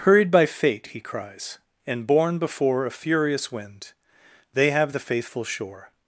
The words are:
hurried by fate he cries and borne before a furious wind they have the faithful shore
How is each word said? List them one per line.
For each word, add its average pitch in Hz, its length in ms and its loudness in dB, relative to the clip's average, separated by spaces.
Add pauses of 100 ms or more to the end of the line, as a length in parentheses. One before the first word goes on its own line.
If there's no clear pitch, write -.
hurried 196 300 6
by 170 160 6
fate 127 400 -2
he - 120 -14
cries 101 600 -12 (260)
and 120 220 -6
borne 165 320 2
before 135 480 -2
a 113 40 -6
furious 151 600 -2
wind 104 420 -14 (600)
they 139 160 4
have 147 240 0
the 139 60 -4
faithful 120 440 -4
shore 98 480 -10 (160)